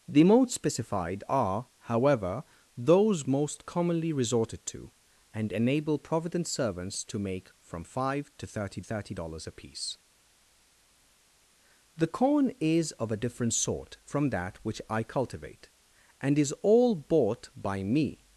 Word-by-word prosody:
The 150 +2 +8
modes 240 +7 +7
specified 105 - -3
are, 120 -3 +1
however, 115 -6 +1 0.3
those 170 - +5
most 145 +3 -1
commonly 170 -1 0
resorted 120 -5 0
to, - - -9 0.4
and 110 -1 -4
enable 145 +6 +1
provident 165 +2 -2
servants 95 -1 -3
to 110 - -7
make 95 -2 -6
from 85 -1 -12
five 135 - -3
to - - -11
thirty 100 -1 -7
thirty 105 +2 -7
dollars 80 -4 -10
apiece. - - -8 2.0
The 165 0 +1
corn 260 - +3
is 160 0 +2
of 115 0 -6
a 110 - -1
different 120 +1 -2
sort - - 0
from 145 -1 -1
that 95 -3 -4
which 110 0 -5
I 110 +1 -1
cultivate, - - -6 0.5
and 145 +3 +2
is 145 -2 +3
all 230 +3 +7
bought 155 -5 +1
by 100 -1 -5
me. 140 +10 0
130 Hz, 135 wpm, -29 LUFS, 110-160 Hz, 2.0 s, The